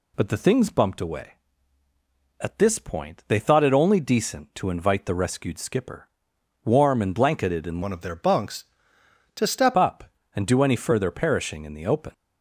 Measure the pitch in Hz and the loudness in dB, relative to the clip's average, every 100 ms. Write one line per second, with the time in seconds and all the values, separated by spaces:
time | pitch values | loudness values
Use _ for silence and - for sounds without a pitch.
0 | _ - 107 107 175 262 202 - 101 - | _ -4 -2 2 2 4 2 2 0 -2
1 | 87 73 - _ _ _ _ _ _ _ | -8 -8 -10 _ _ _ _ _ _ _
2 | _ _ _ _ 104 - 214 220 - 82 | _ _ _ _ -10 2 2 2 -6 -10
3 | 73 78 _ 107 - 151 147 135 175 202 | -10 -16 _ -2 4 4 6 4 4 2
4 | 131 120 - - - - 98 87 92 98 | 2 0 0 -10 -16 -8 -4 0 0 0
5 | - 90 90 - 87 80 - 131 - - | -2 -2 -2 -4 -10 -10 -8 -8 -8 -18
6 | - _ _ _ _ _ 107 127 143 123 | -18 _ _ _ _ _ 2 4 4 2
7 | 98 92 139 151 95 85 82 87 98 90 | -2 0 0 0 -2 -4 -6 -6 -6 -8
8 | 90 85 180 175 98 - _ _ _ _ | -10 -4 0 0 -2 -14 _ _ _ _
9 | _ _ _ - 214 - 262 254 156 - | _ _ _ -6 -4 2 2 4 2 -2
10 | - _ _ - 98 123 139 120 - 110 | -20 _ _ -6 2 2 4 0 0 0
11 | 92 - 165 107 - 78 76 76 85 139 | 0 -2 -2 -2 -4 -10 -12 -8 -4 -4
12 | - _ _ _ | -4 _ _ _